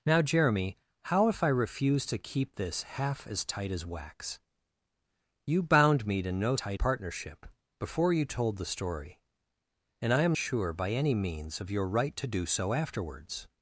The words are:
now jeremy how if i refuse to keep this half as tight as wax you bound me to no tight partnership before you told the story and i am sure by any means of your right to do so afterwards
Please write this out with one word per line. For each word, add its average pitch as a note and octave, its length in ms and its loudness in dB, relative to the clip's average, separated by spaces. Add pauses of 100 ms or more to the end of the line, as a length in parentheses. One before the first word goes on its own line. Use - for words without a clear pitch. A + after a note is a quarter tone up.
now D#3+ 160 4
jeremy A#2+ 560 2 (260)
how G3 240 4
if G#3 160 0
i E3+ 40 4
refuse C3+ 600 2
to A#2 100 -4
keep - 380 -4
this F2+ 280 -4
half - 440 -4
as G#2+ 180 -4
tight G2+ 260 -4
as F2 140 -4
wax E2 540 -10 (1040)
you E3+ 160 0
bound D3+ 460 6
me G2 140 2
to F#2 100 -2
no G#2 240 2
tight G2+ 260 -4
partnership G2 720 -4 (320)
before F3 340 0
you D#3 120 2
told A#2 320 -2
the F#2 80 -6
story D#2 560 -6 (800)
and A#2 120 0
i C#3 100 4
am E3+ 140 4
sure G2 360 -2
by F#2 200 -2
any C3+ 220 2
means E2 460 -2
of F#2+ 100 -8
your G2 180 0
right A#2 280 0
to - 100 -4
do G2 200 -2
so F#2+ 260 -2
afterwards E2+ 760 -6 (140)